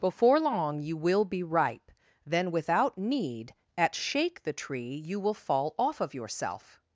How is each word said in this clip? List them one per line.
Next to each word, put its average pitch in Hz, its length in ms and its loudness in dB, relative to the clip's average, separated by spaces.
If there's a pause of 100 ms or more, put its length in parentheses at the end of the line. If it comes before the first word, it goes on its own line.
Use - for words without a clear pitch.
Before 240 380 6
long 175 400 0
you 156 180 -4
will 180 280 2
be 180 180 -4
ripe, 160 480 0 (340)
then 170 240 0
without 170 480 0
need 185 560 -4 (240)
at 170 160 4
shake - 480 -2
the 156 100 -2
tree 127 440 -6
you 160 240 -6
will 208 160 0
fall 143 420 -2
off 285 240 0
of 151 140 -4
yourself. 107 640 -8 (140)